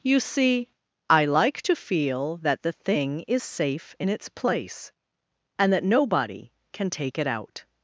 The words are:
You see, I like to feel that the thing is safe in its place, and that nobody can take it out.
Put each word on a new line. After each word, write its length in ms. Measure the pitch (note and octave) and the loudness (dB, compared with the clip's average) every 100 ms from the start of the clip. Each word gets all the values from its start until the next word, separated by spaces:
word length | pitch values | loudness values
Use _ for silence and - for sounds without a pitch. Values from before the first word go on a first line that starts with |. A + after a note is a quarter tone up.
You 160 | C4 C4+ | 2 0
see, 500 | - - C4 B3 A#3+ _ _ _ _ | 0 0 2 2 -4 _ _ _ _
I 140 | D#3+ | 2
like 380 | D3 C#3+ A3+ - | 4 4 2 0
to 140 | - | -2
feel 600 | F4+ - F3 C#3+ B2+ D3 E3 | -2 0 0 0 -2 -4 -2
that 260 | D#3 C#3 | -2 0
the 100 | E3 | -2
thing 500 | - - G3 C#3 D3 - | -4 -2 0 0 -4 -2
is 140 | B3 | -4
safe 540 | - - D3 C#3+ - - | -4 -4 -2 -2 -8 -6
in 80 | F#3 | -4
its 200 | - - | -4 -8
place, 600 | - F3+ D#3+ F#2 - - _ _ _ _ _ _ - | -4 -2 -2 -4 -14 -18 _ _ _ _ _ _ 0
and 160 | G3 | 2
that 120 | F#3+ | 4
nobody 680 | F#3+ A#3+ C4+ D#3+ A2+ G2 A2+ _ _ | 4 2 2 0 -2 -8 -16 _ _
can 180 | - F#3+ | -6 -6
take 260 | - C#3 C#3+ | -2 -4 -2
it 120 | C#3+ | -2
out. 360 | A2+ G2+ - _ _ | -2 -6 -16 _ _